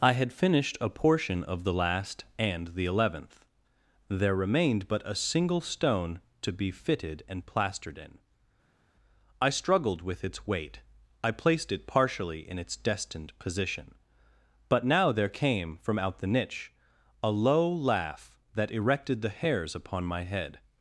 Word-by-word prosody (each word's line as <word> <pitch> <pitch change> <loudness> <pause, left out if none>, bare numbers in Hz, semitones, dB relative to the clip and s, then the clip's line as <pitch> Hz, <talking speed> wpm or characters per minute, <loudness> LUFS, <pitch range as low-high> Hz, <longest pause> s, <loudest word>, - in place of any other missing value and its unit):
I 125 - +9
had 125 -1 0
finished 155 -3 +3
a - - +1
portion 155 - +3
of 90 -1 -5
the 95 - +1
last 90 +2 -1
and 85 -6 0
the 90 +1 -2
eleventh; 105 +4 -1 0.6
there 100 0 +2
remained 105 - +2
but 105 0 -2
a 105 - -3
single 170 - +2
stone 90 - 0 0.2
to - - -2
be 95 +1 -3
fitted 90 - -3
and 95 -1 -8
plastered 100 +1 -3
in. - - -17 1.2
I 130 - +6
struggled 140 - +2
with 90 0 -6
its 95 +1 -7
weight; 85 -11 -3 0.5
I 115 - +3
placed 165 +6 +2
it - - -4
partially 95 -12 +1
in 90 - -7
its 85 0 -6
destined 75 -2 -4
position. 95 0 -4 0.7
But - - +4
now 160 +5 +6
there 110 -4 +2
came 100 - 0
from 110 +5 -1
out 95 -2 -2
the 95 - -5
niche 115 +1 0 0.5
a 110 - +3
low 135 +11 +5
laugh 130 - -1 0.2
that 105 -1 0
erected 130 +2 +1
the 110 -2 -1
hairs 125 - -1
upon 90 -2 -5
my 85 0 -3
head. 95 0 -5
100 Hz, 155 wpm, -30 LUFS, 90-130 Hz, 1.2 s, I